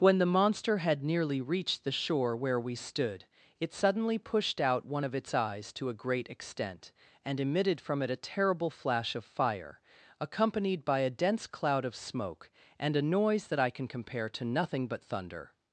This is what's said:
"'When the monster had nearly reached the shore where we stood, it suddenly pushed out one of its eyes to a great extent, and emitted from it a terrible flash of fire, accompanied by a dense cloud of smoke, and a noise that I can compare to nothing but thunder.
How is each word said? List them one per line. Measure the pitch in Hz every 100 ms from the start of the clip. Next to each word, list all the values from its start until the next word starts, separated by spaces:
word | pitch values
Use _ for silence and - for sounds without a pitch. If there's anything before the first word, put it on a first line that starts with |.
"'When | 190 190
the | 180
monster | 185 208 214 - 208
had | 165 147
nearly | 143 170 156 139
reached | 127 185 175 -
the | 139
shore | 135 - 151 120
where | 117 135 123
we | 120
stood, | 120 - - 120 95 - _ - _
it | 165
suddenly | - 196 196 226 226
pushed | - 214 - -
out | 135 127
one | - 143
of | 139
its | 131 -
eyes | 135 110 104 104
to | - 131
a | 110
great | 127 127 117
extent, | 120 - - 104 90 - _ - _
and | 139 135
emitted | 139 160 196 165
from | - 143
it | 131
a |
terrible | 127 - - 196 175 165
flash | - 139 120 113
of | 120
fire, | - - 127 104 76 - _ - - _
accompanied | 147 - 220 214 196 180
by | 139 135
a | 131
dense | 123 175 220 -
cloud | - 151 139
of | 123 -
smoke, | - 127 98 80 - _ - _
and | 151
a | 147
noise | 147 185 214 214 -
that | 143
I | 127
can | - 131
compare | 123 110 123 110
to | -
nothing | 120 131 175 139 123
but | 113
thunder. | _ 104 90 82 71 _ _